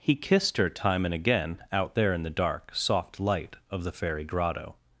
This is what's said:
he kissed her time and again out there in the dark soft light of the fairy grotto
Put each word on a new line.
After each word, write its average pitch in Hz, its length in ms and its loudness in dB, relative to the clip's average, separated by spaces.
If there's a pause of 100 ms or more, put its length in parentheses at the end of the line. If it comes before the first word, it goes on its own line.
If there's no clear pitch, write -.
he 151 120 4
kissed - 420 2
her 95 100 6
time 92 380 0
and 87 80 0
again 82 460 0 (120)
out 95 220 -2
there 107 180 2
in 85 120 0
the 80 80 -4
dark 80 440 -2
soft - 440 -2
light 95 380 -2 (120)
of 92 140 -4
the 87 80 -2
fairy 78 320 -4
grotto 85 540 -4 (240)